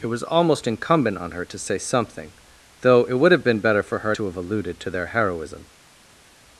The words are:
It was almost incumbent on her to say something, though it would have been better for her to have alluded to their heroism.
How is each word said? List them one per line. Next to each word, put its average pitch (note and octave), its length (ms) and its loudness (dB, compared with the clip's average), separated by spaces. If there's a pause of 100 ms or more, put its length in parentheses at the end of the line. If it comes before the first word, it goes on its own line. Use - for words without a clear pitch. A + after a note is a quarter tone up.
It A#2+ 60 -6
was A#2 160 -4
almost E3 440 2
incumbent A2+ 520 0
on E2+ 120 -8
her E2+ 140 -8
to - 140 -16
say - 180 -4
something, F2+ 540 -4 (500)
though B2 220 6
it B2+ 160 -2
would E3+ 120 6
have D3 120 4
been A2+ 160 2
better G#2 240 2
for G#2+ 160 -6
her G#2+ 160 -2
to G#2+ 100 -4
have F2+ 100 -6
alluded F2+ 440 -6
to - 100 -10
their F2 180 -6
heroism. E2 580 -4 (960)